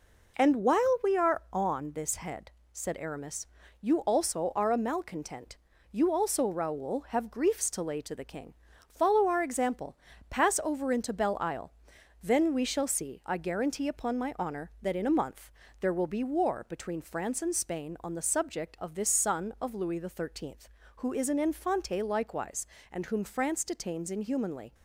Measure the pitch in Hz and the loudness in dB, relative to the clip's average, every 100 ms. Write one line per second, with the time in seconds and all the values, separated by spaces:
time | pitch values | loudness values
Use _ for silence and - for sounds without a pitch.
0 | _ - _ - 277 254 202 349 508 494 | _ -20 _ 4 6 6 4 6 4 4
1 | 392 392 339 311 - 185 196 139 147 156 | 4 4 4 2 -2 -2 0 0 -4 -4
2 | 156 - 165 113 - _ _ - - 160 | -4 -4 -6 -8 -12 _ _ -8 -6 -4
3 | 160 143 143 - - - - _ 208 320 | -6 -8 -8 -10 -12 -18 -20 _ 2 2
4 | - 247 339 226 185 - 208 233 226 339 | 4 4 2 0 0 2 2 2 2 -2
5 | - 170 151 127 123 - _ _ _ 202 | -4 -10 -8 -12 -14 -20 _ _ _ 2
6 | 339 330 415 - 226 170 160 151 135 247 | 4 4 2 2 2 2 -2 -2 -2 -4
7 | - 233 233 220 339 440 - - 160 147 | 0 -2 -2 0 2 2 -2 -2 -2 -4
8 | - 151 131 156 - - - - _ - | -6 -10 -10 -12 -14 -20 -20 -20 _ 2
9 | 339 427 392 349 330 254 247 247 139 - | 4 6 6 4 0 2 0 0 -8 -12
10 | - - - - 359 - 311 285 269 240 | -20 -20 -8 2 4 4 0 -2 0 0
11 | 226 196 202 202 170 131 - _ - - | 0 0 0 2 -2 -4 -8 _ -20 -20
12 | - _ 175 262 330 262 247 - 269 - | -20 _ 2 4 6 2 0 0 0 -2
13 | 143 131 - 185 170 180 277 - 285 302 | -4 -10 -6 -4 -2 0 0 0 -4 -2
14 | 240 247 262 - 170 143 165 - 196 180 | -2 -2 -4 -4 -4 -4 -10 -6 -4 0
15 | 233 311 131 - - - - - 190 175 | 2 2 2 -6 -20 -20 -20 -2 0 2
16 | 175 208 254 311 320 143 - 165 - 165 | 0 0 0 2 2 0 -8 -10 -6 -6
17 | - 165 202 254 330 339 - 165 147 170 | -4 -4 -2 -2 0 -2 -2 -4 -6 -8
18 | - 165 - - 285 165 160 - 175 160 | -6 -4 0 0 0 -4 -8 -8 -8 -2
19 | 214 - 214 170 202 - 254 220 175 170 | 2 2 2 0 -2 -4 -6 -2 -2 -2
20 | 175 - 160 - 147 - - - - - | -6 -6 -6 -6 -10 -12 -20 -20 -20 -6
21 | 254 262 262 285 311 302 359 381 - 190 | -2 0 0 2 0 0 -2 -2 0 -2
22 | 214 208 226 156 - - - - - 180 | 0 -2 -2 -4 -6 -8 -10 -16 -12 -8
23 | 175 220 196 - 269 320 - 349 185 165 | -4 -2 -2 -2 -2 -2 -4 -6 -6 -6
24 | 170 196 214 269 196 135 113 _ | -4 -6 -2 -2 -2 -6 -12 _